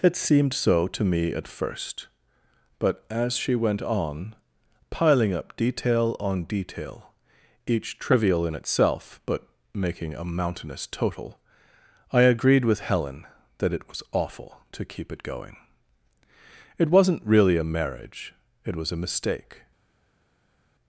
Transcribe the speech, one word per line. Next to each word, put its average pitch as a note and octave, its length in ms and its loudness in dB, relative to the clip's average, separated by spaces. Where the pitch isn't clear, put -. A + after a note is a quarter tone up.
It F3 120 4
seemed C#3+ 380 2
so F2 340 2
to - 160 -4
me E2+ 280 2
at - 160 -6
first; - 600 -8
but F#2+ 320 0
as A#2+ 260 -2
she - 160 -2
went G#2+ 300 0
on F2+ 520 -4
piling C3+ 420 4
up - 240 -4
detail A#2 640 0
on F#2+ 260 -2
detail E2+ 680 -8
each - 320 -2
trivial F#2 480 2
in D#2+ 80 -4
itself, - 720 -2
but F#2 200 -4
making E2+ 400 -4
a E2+ 100 -10
mountainous F2 600 -6
total, - 520 -6
I B2 140 4
agreed B2+ 420 4
with A2 140 2
Helen D2+ 480 -4
that F2+ 140 0
it - 140 -8
was - 140 -14
awful - 600 -6
to - 200 -10
keep - 200 -10
it D#2+ 100 -12
going. A1+ 340 -10
It D#3 100 2
wasn't F3+ 340 4
really G#2 340 6
a D#2+ 140 -2
marriage; C2+ 600 -6
it F2 100 -6
was D#2+ 160 -6
a E2+ 120 -4
mistake. - 600 -6